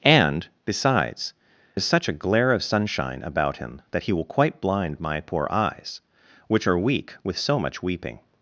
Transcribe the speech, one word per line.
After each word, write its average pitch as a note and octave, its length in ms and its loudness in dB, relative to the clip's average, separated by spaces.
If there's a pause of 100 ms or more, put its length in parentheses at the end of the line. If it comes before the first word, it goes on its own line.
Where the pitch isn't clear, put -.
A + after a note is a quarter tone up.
And, E2+ 440 6 (180)
besides, G#2 680 0 (400)
is F#2 100 -4
such - 240 2
a - 40 -2
glare A2 400 2
of G#2+ 120 2
sunshine D#2 600 -2
about D2 340 0
him B1+ 240 -12 (100)
that F2 120 -2
he A2 80 -2
will E2 120 0
quite - 360 0
blind F#2 400 -2
my D#2 200 -4
poor D#2+ 300 -4
eyes, - 520 -4 (460)
which A2 200 2
are F2+ 100 4
weak A#2 460 -2
with F#2 140 -4
so C#3+ 220 -2
much C2+ 220 -6
weeping." E2+ 380 -6 (220)